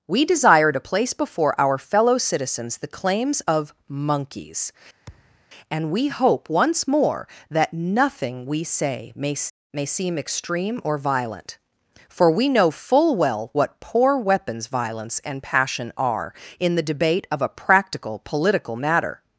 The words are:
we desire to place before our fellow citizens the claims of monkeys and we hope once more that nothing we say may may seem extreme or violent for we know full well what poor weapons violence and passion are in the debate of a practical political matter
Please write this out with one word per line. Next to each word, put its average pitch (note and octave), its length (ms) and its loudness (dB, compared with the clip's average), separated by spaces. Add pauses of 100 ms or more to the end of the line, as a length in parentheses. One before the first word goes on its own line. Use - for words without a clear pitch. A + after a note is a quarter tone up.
we B3 180 2
desire G#3+ 460 6
to C3+ 80 -2
place G#3+ 340 -2
before - 460 0
our C#3 180 2
fellow A#3 400 2
citizens B2+ 600 -4
the - 100 -10
claims A3+ 540 -2
of D#3 340 -2 (160)
monkeys C#3+ 800 -4 (1000)
and D#3 180 -2
we B3 200 -2
hope A#3 400 0
once A3+ 360 2
more C4 440 0 (200)
that D#3 240 2
nothing E3 720 -2
we D3+ 200 -4
say A#2 500 -6
may C#3+ 200 -4 (360)
may C#3+ 140 -4
seem F3 320 -4
extreme F3+ 680 -6
or D3+ 140 -2
violent B2+ 600 -4 (500)
for F3 200 4
we A3 200 2
know G#3 220 4
full D4 440 2
well B2+ 380 0
what - 260 0
poor C4 380 2
weapons F#3+ 500 -2
violence A2+ 520 -4
and C#3 240 -8
passion C3 520 -2
are G#2+ 380 -2 (260)
in F3 160 0
the E3+ 80 0
debate D#3+ 480 0
of C#3+ 100 -2
a B2 80 0
practical D3 760 0
political D#3 500 0
matter C3+ 460 -2 (160)